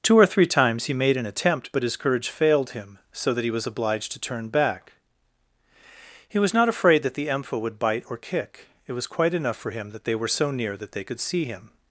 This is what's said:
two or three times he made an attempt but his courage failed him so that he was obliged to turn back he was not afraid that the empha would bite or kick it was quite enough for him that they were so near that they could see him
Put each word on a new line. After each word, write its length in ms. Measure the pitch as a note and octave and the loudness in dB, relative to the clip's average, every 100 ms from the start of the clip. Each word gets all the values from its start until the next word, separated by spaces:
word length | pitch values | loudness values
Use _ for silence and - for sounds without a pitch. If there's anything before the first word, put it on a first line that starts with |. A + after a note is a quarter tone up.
two 140 | - A3+ | 6 6
or 80 | |
three 220 | G#3 - F3 | 8 6 4
times 380 | - B2 A#2 | 4 4 2
he 80 | - | -4
made 200 | C3 C3+ | 0 2
an 120 | B2+ A2 | 2 -2
attempt 420 | - F3+ D3+ - | 0 0 0 -2
but 120 | C#3 | -2
his 120 | A#2+ | -2
courage 340 | - C#3 B2 - | -2 -2 -2 -4
failed 420 | - D#3 D3 C3 | 0 2 2 0
him 260 | A2+ G2+ G2+ _ | -10 -14 -20 _
so 200 | - C#3 | -4 -2
that 100 | A#2+ | 0
he 80 | A#2 | -2
was 160 | A2+ A#2 | -4 -4
obliged 440 | G#2+ A2 A2 - | -4 -2 -2 -6
to 80 | - | -10
turn 280 | - A#2+ A2+ | -8 -8 -2
back 460 | D3 C#3 F#2 - _ _ _ _ _ _ _ _ _ - - - - _ | 0 0 -2 -14 _ _ _ _ _ _ _ _ _ -20 -20 -20 -20 _
he 120 | G#3 | 0
was 160 | G3+ | 2
not 120 | A3+ A#3 | 4 2
afraid 360 | A3+ F3+ D#3 | 4 6 6
that 100 | C3+ | 2
the 140 | C#3+ D3 | -4 -4
empha 320 | C#3 C#3 A#2+ | -4 -4 -4
would 160 | A2+ G#2+ | -4 -2
bite 280 | A2+ A2+ - | 0 0 -4
or 100 | A#2+ | -12
kick 500 | - F3 - - - _ - | -6 -6 -6 -14 -20 _ -10
it 60 | |
was 120 | B2 | -8
quite 300 | - - E3 | -6 -2 0
enough 220 | E3+ C#3 A2 | 0 -4 -4
for 120 | A#2 | -6
him 220 | A2 G#2 | -8 -10
that 140 | G#2 | -8
they 100 | - | -4
were 120 | A2+ A2+ | -2 -2
so 220 | - D3 | -2 -2
near 260 | C3 A2 | -2 -4
that 180 | G2 G#2 | -6 -8
they 100 | G2+ | -10
could 160 | G2 A#2+ | -8 -10
see 260 | - F3+ | -6 -4
him 260 | C#3 F#2+ A2 _ _ | -6 -10 -16 _ _